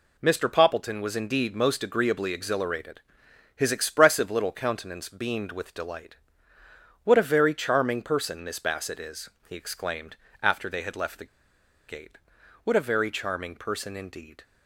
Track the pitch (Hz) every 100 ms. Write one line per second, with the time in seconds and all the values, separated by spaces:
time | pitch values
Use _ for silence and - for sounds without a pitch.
0 | _ _ 151 156 131 - 160 113 - 107
1 | 104 110 107 135 117 101 127 135 101 113
2 | 120 98 98 87 95 101 92 82 78 -
3 | _ _ _ - _ - 127 123 - -
4 | 156 - 98 110 98 - 123 113 95 87
5 | - 98 117 117 98 90 - - 85 82
6 | 80 - _ _ _ - - - - _
7 | - 233 151 151 151 151 - 131 123 120
8 | - 147 - 85 87 - 85 78 - 78
9 | 80 78 - _ _ 87 - - 90 82
10 | 78 - _ _ 107 92 95 87 90 92
11 | 85 - 82 _ _ _ _ _ - 76
12 | - - _ _ - - - 226 120 110
13 | 110 - 101 90 87 85 - 104 101 98
14 | 95 90 78 76 - _